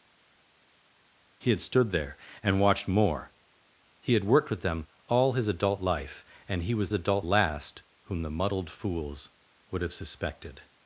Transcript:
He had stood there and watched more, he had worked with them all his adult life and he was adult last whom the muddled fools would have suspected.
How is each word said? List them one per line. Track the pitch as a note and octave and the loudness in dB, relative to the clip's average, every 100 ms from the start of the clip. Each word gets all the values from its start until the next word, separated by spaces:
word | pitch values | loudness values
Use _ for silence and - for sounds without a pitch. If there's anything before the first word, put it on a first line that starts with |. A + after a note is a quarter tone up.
| _ _ _ _ _ _ _ _ _ _ _ _ _ _ | _ _ _ _ _ _ _ _ _ _ _ _ _ _
He | B2 | 0
had | G2+ | 0
stood | - C3 A2+ | 2 2 4
there | F2 D2 - - - | 0 -4 -10 -20 -4
and | G2+ G2 | 0 4
watched | G2+ G2 - | 4 2 2
more, | F#2+ G2+ C#2+ - _ _ _ _ _ _ _ | 2 4 0 -8 _ _ _ _ _ _ _
he | - | 0
had | A2+ | 0
worked | G2 C#3+ D3+ | 4 4 4
with | G2 | -4
them | F#2 E2 D2 _ - | -2 -4 -8 _ 0
all | A#2+ C3+ | 2 2
his | B2 G#2+ | 2 -2
adult | F2+ G2+ G2 | 0 0 0
life | F#2 D#2+ C#2+ - - - - | 0 0 -4 -14 -20 -20 -6
and | F#2 | -4
he | F2 A2+ | 0 -2
was | F#2+ | 0
adult | G2+ E2+ G2+ | -2 0 0
last | E2+ G2+ F2+ D2 - - _ _ | 2 2 2 -2 -10 -16 _ _
whom | - F2 | -8 -6
the | D#2+ | -4
muddled | D#2+ G2 G2 E2+ | -2 -2 -2 -6
fools | - G#2 E2+ D2 C#2+ - _ _ _ _ | -8 -6 -4 -6 -10 -16 _ _ _ _
would | F#2 | -4
have | E2+ | -4
suspected. | - - - D#2+ - D2 C#2 - _ | -6 -12 -6 -8 -8 -16 -16 -20 _